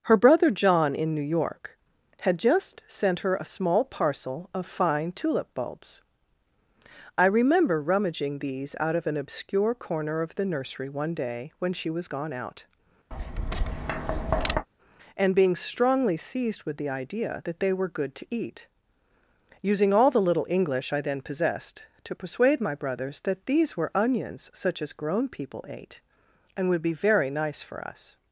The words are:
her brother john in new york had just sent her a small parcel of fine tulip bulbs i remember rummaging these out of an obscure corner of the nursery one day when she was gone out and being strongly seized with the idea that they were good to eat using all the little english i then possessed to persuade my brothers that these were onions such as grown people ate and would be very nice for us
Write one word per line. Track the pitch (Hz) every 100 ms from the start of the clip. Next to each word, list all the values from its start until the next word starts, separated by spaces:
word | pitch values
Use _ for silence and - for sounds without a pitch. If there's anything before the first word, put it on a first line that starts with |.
her | - 220
brother | 247 320 330
john | 196 196 175 151
in | 139 160
new | 156
york | 143 165 143 - - _ _ _ _ _
had | 202 180
just | 233 359 - - _
sent | - 196 180
her | 196
a | 180
small | - - 180 180
parcel | 262 - 165 139 131 139 180
of | 190
fine | 175 - 175 147 165
tulip | - 320 233 -
bulbs | - 120 - - - _ _ _ _ _ _ _ _ - - - -
i |
remember | 185 214 254 349 285 160
rummaging | 143 196 196 - 143 143
these | 139 131 139 -
out | 160
of | 165
an | 160
obscure | 151 143 - - 196 208
corner | 240 - 160 151 160
of | 165
the | -
nursery | 196 151 127 - 135
one | 143 151
day | 165 123 120 139 _
when | 180
she | 180 160
was | 165 175
gone | 139 156
out | 127 107 - - _ _ _ _ - - - - - - - - - - 640 - - - - - _ _ _ - -
and | 190
being | 190 190
strongly | 175 - - 247 269 247 160
seized | - 254 240 -
with | - 147
the | 143
idea | 135 131 214 185 -
that | - 165
they | 190
were | 185 185
good | 175 135
to | - -
eat | 233 127 - - _ _ _ _ _ _ _ _ -
using | 190 202 202
all | 202 269
the | 240
little | 185 165 -
english | 185 170 127 -
i | 147
then | 147 139
possessed | - 143 156 101 - - - _
to | -
persuade | 180 180 - 254 302
my | 196
brothers | 147 139 127 131 143
that | - - -
these | 294 311
were | - 160
onions | 190 233 240 113 87 -
such | - 185 -
as | 147
grown | - 147 196 269
people | - 135 - -
ate | 123 - - _ _ _ _ _
and | - 185
would | 175
be | 165
very | 160 202 208 135
nice | 147 156 139
for | - - 50
us | - - - _